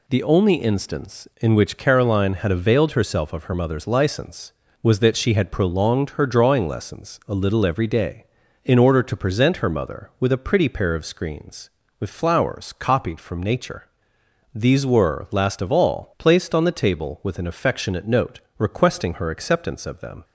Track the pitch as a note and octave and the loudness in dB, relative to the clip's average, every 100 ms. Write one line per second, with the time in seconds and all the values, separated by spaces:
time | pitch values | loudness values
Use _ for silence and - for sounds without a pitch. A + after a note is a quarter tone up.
0 | _ B2 C3+ E3 G#3 E3+ A2+ G2+ - C#2+ | _ -2 4 4 6 4 2 0 -4 -8
1 | F2+ - - _ A2+ G#2+ G2+ - - C3 | -10 -18 -20 _ 2 4 4 0 2 2
2 | B2 G#2+ G2 F#2 G#2 F2+ F#2 B2+ D#3 B2 | 4 2 0 -2 -2 0 2 2 2 0
3 | G2 F#2 D2+ D#2+ - F2+ E2 D#2 G2+ B2 | -2 -2 -4 -8 -6 -4 -4 -6 -2 0
4 | D3 - - - - _ _ _ A#2 G2+ | 0 -4 -12 -16 -20 _ _ _ 2 4
5 | A2+ - - G#2+ F#2 - F#2 F2+ G#2+ B2+ | 2 2 0 0 0 -2 0 2 0 0
6 | C#3 - C#3 A#2 A#2+ C#3 E2 B1 - - | -2 -2 0 4 4 2 -2 -6 -12 -16
7 | - - - G2 G2 A2 F#2 E2+ A2+ A#2 | -18 -20 -6 -2 0 2 0 0 -2 -2
8 | F2 - _ _ _ _ - B2+ B2 C3 | -2 -8 _ _ _ _ 2 6 6 4
9 | A#2+ G#2 G2 G2 D3 F#3 G2 D2+ C2 - | 0 -4 -2 2 0 0 -4 -4 -6 -10
10 | - _ B2+ C3 - G3+ D3 - F2+ E2 | -16 _ -2 -2 0 0 0 0 -2 -2
11 | - - E2 D2+ - - - _ _ _ | -6 -8 -10 -10 -16 -20 -20 _ _ _
12 | G#2 - E3 E3 D#2+ - - - - C3+ | -10 -4 0 0 0 -4 -16 -8 -2 0
13 | F#2 D#2+ - F2 F#2+ B2 - - _ _ | -2 -10 -10 -6 -2 -4 -6 -16 _ _
14 | _ _ _ _ _ A2 A#2+ C3+ C3+ A#2+ | _ _ _ _ _ -2 2 2 4 4
15 | F2 C#2 - G2 G2 - F#2 D3+ B2+ - | 4 0 -4 -2 -2 -2 -2 0 0 -2
16 | - _ D#3+ F3 - D#3+ E3+ E3+ G#2+ E2 | -12 _ 2 2 2 0 0 0 -2 0
17 | D2 D2 G2 F#2 F2 - C3+ - - F2+ | -6 -6 -8 -6 -8 -4 -4 -2 -4 -4
18 | G2+ A#2+ - - _ _ G#2 - F3 - | 0 0 0 -8 _ _ -4 2 0 2
19 | F2+ D#2+ E2+ D#2+ - E3+ - C2 D2+ C2+ | -6 -4 -6 -6 -2 -2 -2 -8 -12 -12
20 | A#1 - - | -14 -16 -18